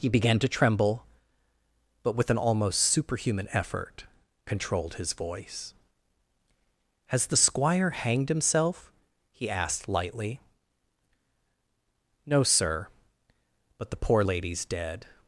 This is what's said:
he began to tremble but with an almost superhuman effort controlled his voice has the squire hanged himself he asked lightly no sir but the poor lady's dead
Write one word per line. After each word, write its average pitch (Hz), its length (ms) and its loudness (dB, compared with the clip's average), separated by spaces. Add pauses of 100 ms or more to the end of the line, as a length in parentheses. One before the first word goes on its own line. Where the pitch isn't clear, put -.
he 135 80 0
began 113 300 4
to 135 80 2
tremble 110 580 2 (960)
but 110 140 -2
with 120 160 0
an 117 60 2
almost 110 440 0
superhuman 107 720 0
effort - 540 -6 (400)
controlled 92 480 -4
his 87 180 -6
voice - 640 -10 (1300)
has - 180 0
the - 100 0
squire 170 540 2
hanged 127 380 0
himself 160 640 0 (400)
he - 160 -8
asked 92 400 -4
lightly 104 540 -4 (1800)
no 143 160 6
sir 82 460 2 (920)
but - 140 -10
the - 120 -6
poor 107 200 4
lady's 90 420 -2
dead 82 440 -6 (200)